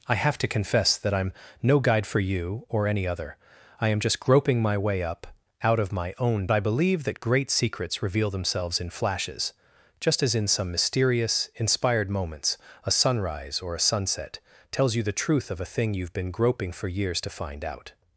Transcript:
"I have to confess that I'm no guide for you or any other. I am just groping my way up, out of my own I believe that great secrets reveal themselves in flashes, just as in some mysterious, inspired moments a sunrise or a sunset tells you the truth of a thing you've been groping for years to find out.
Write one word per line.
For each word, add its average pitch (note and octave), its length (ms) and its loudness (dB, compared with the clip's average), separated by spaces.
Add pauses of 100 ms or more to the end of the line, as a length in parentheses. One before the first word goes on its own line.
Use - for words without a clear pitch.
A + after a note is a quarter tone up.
"I A#2+ 80 4
have C#3 240 0
to B2 80 2
confess G#2 500 2
that G#2 160 0
I'm F#2+ 180 0 (300)
no C#3 180 4
guide A#2 280 2
for - 120 0
you F#2+ 500 -2
or G#2 180 0
any G#2 180 0
other. E2+ 320 -4 (420)
I A2 100 2
am G#2 100 2
just A2 200 0
groping C3 420 4
my G#2 160 2
way G2 260 0
up, E2+ 240 -6 (340)
out A2+ 180 4
of G2+ 120 0
my F2+ 260 -4
own A2 340 0
I G#2+ 80 4
believe C#3 460 2
that - 140 -4
great C3 300 0
secrets - 540 -2
reveal G#2 260 0
themselves F#2 500 -2
in F2 120 -4
flashes, - 640 -4 (460)
just - 220 2
as A2+ 120 2
in G#2+ 120 2
some F#2+ 240 0
mysterious, A#2+ 840 0
inspired A2 560 0
moments E2+ 480 -2 (240)
a - 80 -2
sunrise E2 680 0
or F2 140 -6
a - 120 0
sunset F#2+ 520 -2 (320)
tells C3 240 2
you A#2 80 0
the G#2 100 0
truth - 380 0
of F2 80 -6
a F#2 140 -8
thing A2 220 0
you've F2+ 180 -4
been F#2 180 -4
groping G#2+ 420 0
for - 160 -8
years F2+ 340 -2
to - 80 -8
find D2 340 -8
out. C#2 300 -10 (220)